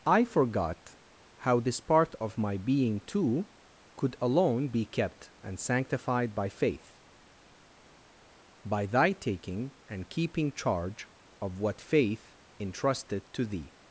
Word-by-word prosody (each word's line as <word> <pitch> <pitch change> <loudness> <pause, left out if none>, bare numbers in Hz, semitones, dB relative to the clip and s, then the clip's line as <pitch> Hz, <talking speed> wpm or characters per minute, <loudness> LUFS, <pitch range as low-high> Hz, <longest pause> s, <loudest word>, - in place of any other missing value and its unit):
I 225 +2 +7
forgot 135 - 0 0.5
how 125 -1 +6
this 125 0 0
part 160 +4 +5
of 110 0 -6
my 105 -3 -1
being 115 0 +2
too 180 - 0 0.5
could 135 -2 -2
alone 135 +1 +3
be 115 -2 0
kept 105 - -3
and 95 -2 -9
sanctified 125 0 0
by 100 -2 -2
faith, - - -3 1.6
by 105 0 -1
Thy 170 - +6
taking 110 - -5 0.2
and 95 -4 -9
keeping 165 -3 -1
charge 90 -1 -3 0.3
of 95 -1 -6
what 105 0 -2
faith 110 -7 +1 0.2
entrusted 105 +2 -2
to 130 - -1
Thee. 95 -10 -8
120 Hz, 125 wpm, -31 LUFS, 100-135 Hz, 1.6 s, I